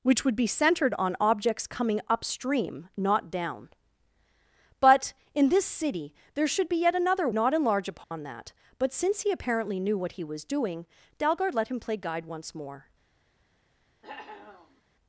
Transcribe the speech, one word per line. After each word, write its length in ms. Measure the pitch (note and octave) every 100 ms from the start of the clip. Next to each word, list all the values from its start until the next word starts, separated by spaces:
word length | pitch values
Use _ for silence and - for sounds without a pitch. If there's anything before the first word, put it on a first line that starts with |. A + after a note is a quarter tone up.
"Which 220 | B3 B3+
would 100 | C#4
be 120 | G#3+ A#3
centered 460 | - D4+ F4 C4+ -
on 180 | F#3 F3+
objects 480 | G#3+ A3 A3+ A3 -
coming 340 | - A#3 G#3 -
upstream, 800 | A#3 - - B3+ C#4 F3 C3 E3+ -
not 320 | G3 G#3 E3+
down. 400 | F3+ E3+ A2+ C#3+ _ _ _ _ _ _ _ _ _ _ _
But 340 | C4 C4+ - - _
in 160 | D4 C#4
this 160 | F#4+
city 480 | - - D#4 F3+ D3 _ _
there 140 | - D4+
should 200 | - F4
be 100 | E4+
yet 180 | E4+
another 340 | F4+ F4+ F#4+ D4+
not 200 | G#3+ A#3
enlarge 340 | D#4+ C4 G3+ F#3+
upon 360 | F3 - E3
that, 280 | D3 A#2 - _ _ _
but 160 | C4
since 280 | - F4+ G#4
he 100 | G#4
apparently 480 | F4 - A3+ G#3 F#3+
knew 180 | F#3+ G#3
what 140 | F3+
he 120 | -
was 200 | D#3 D3+
doing, 420 | - C#4+ A3 E3 F3 _ _ _
Dalgard 380 | D4+ E4 F#4+ B3
let 140 | A3
him 100 | B3
play 180 | - A3
guide 280 | F3 E3 E3
once 280 | D#3+ D#3+
more. 360 | D#3+ C#3 C#3 - _ _ _ _ _ _ _ _ _ _ _ - - - G#4 G4+ F4+ D#4 C4 _ _